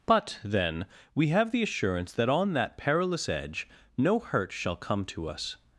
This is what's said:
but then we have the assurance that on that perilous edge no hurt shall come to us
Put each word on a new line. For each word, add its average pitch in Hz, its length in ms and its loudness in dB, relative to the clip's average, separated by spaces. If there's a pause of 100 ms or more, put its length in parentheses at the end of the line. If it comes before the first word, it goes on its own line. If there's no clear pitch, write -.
but - 360 4
then 90 440 0 (260)
we 151 140 2
have 214 240 2
the 240 100 2
assurance 92 520 0
that 117 140 2
on 175 260 2
that 120 220 0
perilous 170 540 0
edge 76 380 -6 (280)
no 170 220 2
hurt 110 340 -2
shall - 240 -2
come 101 300 -2
to 82 220 -8
us - 320 -10 (200)